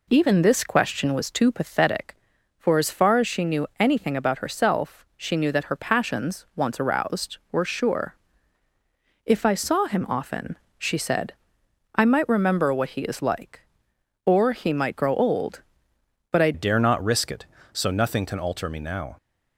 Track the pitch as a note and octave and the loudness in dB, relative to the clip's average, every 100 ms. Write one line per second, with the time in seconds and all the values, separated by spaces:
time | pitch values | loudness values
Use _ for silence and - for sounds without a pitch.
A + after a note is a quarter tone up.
0 | _ B3+ E4+ F#3 F3 C4 - - - - | _ 2 6 6 6 4 2 2 2 -2
1 | C#3 C3+ - - A#3+ - E3 - D#3+ - | -2 -2 -4 2 0 2 -4 2 2 0
2 | - _ _ _ _ _ - D#3 D3+ - | -8 _ _ _ _ _ 2 2 0 2
3 | F#3+ A#3+ A#3 - E3+ D#3 D3 _ A#3 C#4+ | 4 4 0 -2 -2 -2 -4 _ 0 2
4 | D#3 C3+ C3 C3+ - - A3 - D#3 - | -2 -2 -2 -2 -8 0 0 2 -4 -12
5 | _ _ - E3 D3+ C#3+ - C#3+ - A#3 | _ _ -4 -2 0 -2 -2 -8 0 0
6 | - A#2+ C3+ - _ - C#3 - C3+ F2+ | 0 -4 -6 -8 _ -4 -4 -2 -2 -2
7 | - E3 - - _ - F3+ - A#3+ - | -4 -6 -8 -14 _ -4 -4 -2 -2 -2
8 | - _ _ _ _ _ _ _ _ _ | -6 _ _ _ _ _ _ _ _ _
9 | _ _ - A3 A3 G3 - E4+ G4+ G3 | _ _ 0 2 2 0 0 0 0 -2
10 | A#2+ B2 - - - - _ _ - D#3+ | -2 -6 -6 -10 -10 -14 _ _ -6 -4
11 | - - - - _ _ _ _ _ - | -2 -4 -4 -14 _ _ _ _ _ 2
12 | A3+ C#4 D4+ A3+ F#3+ F#3 D3+ C3+ C3 - | 4 4 2 2 2 2 2 0 -2 -4
13 | - - C3 F2 - - _ _ _ _ | -8 -4 -2 -4 -8 -20 _ _ _ _
14 | _ _ - F#3 A#3+ A#3 E3+ C#3+ C3+ - | _ _ 2 4 2 0 -4 -2 -4 -2
15 | C#3 C3+ B3 A#2+ - - _ _ _ _ | -2 0 0 0 -4 -10 _ _ _ _
16 | _ _ _ E3+ D#3+ E2 G#2 A2 A#2 A#2+ | _ _ _ 2 2 0 0 2 2 2
17 | G2+ A#2 - - - _ - - G2+ F#2+ | 0 -2 -2 -10 -16 _ -14 -4 -2 0
18 | A#2 A2+ F#2+ G2+ F2 F2 E2+ D#2 D#2 F#2+ | 0 0 -4 -4 -6 -6 -8 -8 -8 -8
19 | C#2+ - _ _ _ | -8 -14 _ _ _